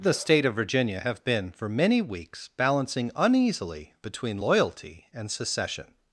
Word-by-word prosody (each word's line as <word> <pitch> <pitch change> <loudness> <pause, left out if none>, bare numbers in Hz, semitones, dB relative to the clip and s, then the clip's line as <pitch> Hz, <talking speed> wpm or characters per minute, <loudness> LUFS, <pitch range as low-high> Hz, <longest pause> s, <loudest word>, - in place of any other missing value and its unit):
The 185 -5 +3
State 155 -4 +4
of 120 - -2
Virginia 115 -2 0
have 120 -3 -4
been 110 -8 -1
for 110 +1 -8
many 185 - +3
weeks 90 - -10
balancing 130 -2 -1
uneasily 200 - +1
between 110 -5 -7
loyalty 90 -4 0
and 110 -2 -10
secession. 105 - -4
120 Hz, 145 wpm, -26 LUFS, 105-155 Hz, -, State